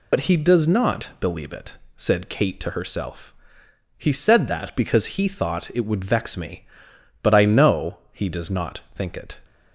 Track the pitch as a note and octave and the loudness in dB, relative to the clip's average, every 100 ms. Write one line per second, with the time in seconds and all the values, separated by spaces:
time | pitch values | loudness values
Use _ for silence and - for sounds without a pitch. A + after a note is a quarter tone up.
0 | _ B2+ - E3+ D#3 F3+ D3+ G#3 A3+ - | _ -2 2 2 4 4 4 2 2 -2
1 | - - F2+ E2 C#2+ - - - - - | -10 -6 -4 -4 -10 -12 -14 -20 -20 -8
2 | - F2+ F2+ - G2 - - E2+ F2+ - | -2 -2 -2 -4 -4 -2 -6 -6 -6 -6
3 | B1+ - - - - - _ _ _ _ | -8 -12 -20 -20 -20 -20 _ _ _ _
4 | D3+ C#3 - A3+ A#2+ E2 - - A2 A2 | -2 0 4 4 4 -4 -4 -2 2 2
5 | - - G2 - E2+ E2+ - B2 G#2+ G#2 | 0 -2 -4 -2 -4 -4 -4 -6 -2 -4
6 | F#2+ A2+ - - D#2+ E2+ - - - - | 0 -2 0 -4 -6 -12 -20 -20 -20 -20
7 | _ _ G#2 G#2+ G#2 A2+ D3 E2 E2 - | _ _ 4 6 6 6 4 4 -4 -8
8 | _ - G2 E2+ E2 F#2 E2 - - - | _ -6 -4 -4 -4 -4 -4 -10 -18 -8
9 | F#2 - - - - _ _ | -8 -8 -14 -18 -20 _ _